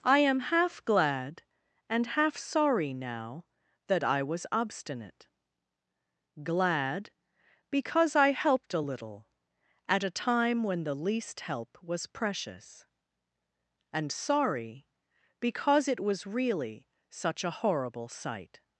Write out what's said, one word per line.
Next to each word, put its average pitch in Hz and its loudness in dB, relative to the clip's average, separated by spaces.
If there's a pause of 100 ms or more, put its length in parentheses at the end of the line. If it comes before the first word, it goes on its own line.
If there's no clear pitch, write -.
I 262 6
am 269 4
half 339 0
glad 147 2 (440)
and 233 0
half 302 0
sorry 254 0
now 127 -8 (400)
that 175 2
I 139 2
was 160 -4
obstinate; 151 -6 (1120)
glad 165 0 (580)
because 311 2
I 277 8
helped 269 2
a 165 2
little 117 -6 (600)
at 196 2
a 185 -4
time 233 2
when 180 0
the 147 -2
least 202 -4
help 123 -8
was 170 -6
precious, - -8 (1040)
and 156 -2
sorry 139 -2 (540)
because 277 2
it 262 0
was 202 -2
really 196 -4 (220)
such - -4
a 175 -4
horrible 127 0
sight. 107 -10 (200)